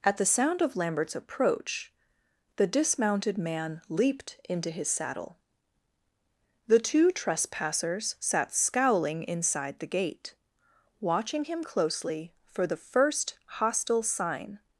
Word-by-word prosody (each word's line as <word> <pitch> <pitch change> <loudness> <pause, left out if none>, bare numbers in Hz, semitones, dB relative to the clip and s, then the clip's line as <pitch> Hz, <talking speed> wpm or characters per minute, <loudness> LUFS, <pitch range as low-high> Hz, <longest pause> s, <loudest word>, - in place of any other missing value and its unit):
At 200 0 +3
the 200 - 0
sound 290 - +4
of 305 -10 +1
Lambert's 165 -3 -2
approach - - -2 0.6
the 200 - +3
dismounted 210 -6 +1
man 160 -2 -4
leaped 245 +11 -1
into 170 -2 -4
his 165 - -3
saddle. - - -3 1.3
The 225 +1 +8
two 310 +9 +5
trespassers 170 - -1
sat - - 0
scowling 185 - +3
inside 150 -5 -1
the 160 - -7
gate, 185 +4 -4 0.6
watching 220 - -1
him 330 0 -5
closely 160 - -3
for 185 -4 -2
the 170 - -3
first 280 - +1
hostile 225 +1 +1
sign. 205 -2 -2
200 Hz, 120 wpm, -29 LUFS, 165-255 Hz, 1.3 s, The